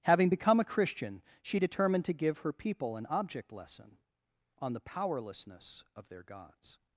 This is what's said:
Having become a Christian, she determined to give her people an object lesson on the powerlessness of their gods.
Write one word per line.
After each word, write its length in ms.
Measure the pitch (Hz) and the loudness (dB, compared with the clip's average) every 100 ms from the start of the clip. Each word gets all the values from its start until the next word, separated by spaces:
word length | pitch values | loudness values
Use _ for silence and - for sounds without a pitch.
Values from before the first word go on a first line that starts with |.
Having 280 | - 175 185 | 6 6 6
become 300 | 180 214 226 | 6 6 4
a 40 | |
Christian, 580 | 214 - 185 - 110 98 _ _ | 4 0 0 -2 -8 -10 _ _
she 180 | - 196 | -4 0
determined 460 | 180 - 196 185 175 | 0 2 2 4 0
to 80 | |
give 260 | 156 156 147 | 0 0 0
her 120 | 156 | -6
people 440 | - 214 196 123 110 | -4 -6 -4 -6 -6
an 100 | 110 | -4
object 460 | 180 202 135 - | -4 -4 -10 -12
lesson 460 | 104 82 - 107 104 _ _ _ _ _ _ | -16 -14 -16 -18 -20 _ _ _ _ _ _
on 140 | 135 | -6
the 60 | 113 | -6
powerlessness 1040 | - 180 196 143 107 95 - 92 - - - - | -8 -4 -2 -2 -6 -12 -14 -16 -16 -16 -18 -20
of 120 | 101 | -16
their 160 | 90 | -16
gods. 540 | 90 98 87 _ - - _ | -14 -16 -18 _ -20 -20 _